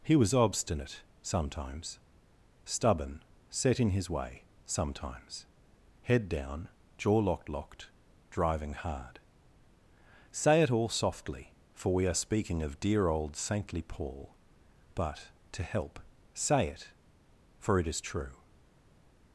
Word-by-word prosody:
He 160 - +6
was 120 -8 +6
obstinate, 95 - +2 0.2
sometimes; 75 +2 -4 0.7
stubborn; 75 0 +1 0.3
set 130 -3 +3
in 115 -5 +4
his 95 -2 -1
way: 65 -7 -5 0.2
sometimes 65 -3 -5 0.6
head 120 -6 +3
down, 70 +2 -5 0.3
jaw 105 +2 +4
locked 90 -7 0
locked, - - -9 0.4
driving 75 -3 0
hard. 65 -2 -8 1.1
Say 155 +2 +7
it 150 - +5
all 115 -1 +3
softly, - - -3 0.2
for 95 - -1
we 90 +1 +3
are 90 -1 +2
speaking 95 -7 -1
of 70 -1 -7
dear 100 -3 +4
old 75 -2 -1
saintly 100 -3 -2
Paul; 70 -2 -10 0.6
but, - - -5 0.2
to - - -6
help, - - -4 0.3
say - - +3
it, 70 - -14 0.6
for 95 - +3
it 85 - -4
is 80 - -1
true. 65 -1 -7
85 Hz, 120 wpm, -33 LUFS, 70-105 Hz, 1.1 s, Say